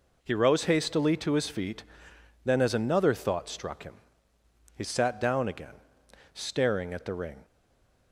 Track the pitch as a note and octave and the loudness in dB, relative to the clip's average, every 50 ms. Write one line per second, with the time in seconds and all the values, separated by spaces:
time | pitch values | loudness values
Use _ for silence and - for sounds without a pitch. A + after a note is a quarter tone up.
0 | _ _ _ _ _ - A#2+ G#2+ A#2 C3 D3 D#3 - - E3 D#3 D3+ - - D#3 | _ _ _ _ _ -4 2 4 6 4 4 4 2 2 2 2 2 0 0 2
1 | D3 D3+ E3 D#3+ - D3+ D3 D3+ D3 - - A2+ F#2 F#2+ A2+ - - - - - | 2 2 2 2 0 0 0 0 0 -2 -4 -4 -4 -4 -6 -10 -14 -20 -20 -20
2 | - - - - - _ _ _ _ B2+ B2+ C3 B2+ A#2 - A2+ A2 B2 E3 G3 | -20 -20 -20 -20 -20 _ _ _ _ 0 2 4 2 2 2 0 0 2 2 4
3 | F#3 D#3 A#2 - - G#2+ F#2 E2+ - - - - - E2 C#2+ - - - - - | 4 2 2 2 -2 -2 -2 -2 -4 -8 -12 -10 -10 -10 -10 -10 -14 -18 -18 -20
4 | _ _ _ _ _ _ _ _ _ _ _ _ _ _ _ - G#2 - - - | _ _ _ _ _ _ _ _ _ _ _ _ _ _ _ -10 -8 -4 0 2
5 | A#2+ B2 A#2+ G#2+ A#2+ A#2+ B2+ C3+ B2+ G#2+ F2 - - - - - - _ _ _ | 2 2 0 0 0 0 0 0 -2 -2 -4 -8 -14 -18 -18 -20 -20 _ _ _
6 | _ _ - - - _ _ - - - - - C3 B2 G#2+ F#2+ F2+ F2 F2+ F2 | _ _ -20 -20 -20 _ _ -12 -12 -6 0 2 2 2 2 0 -2 -4 -8 -8
7 | - - F#2 F2+ F2 D#2+ C#2 C2+ - _ _ _ _ _ _ _ _ _ _ _ | -6 -6 -6 -6 -6 -8 -10 -16 -20 _ _ _ _ _ _ _ _ _ _ _
8 | _ _ | _ _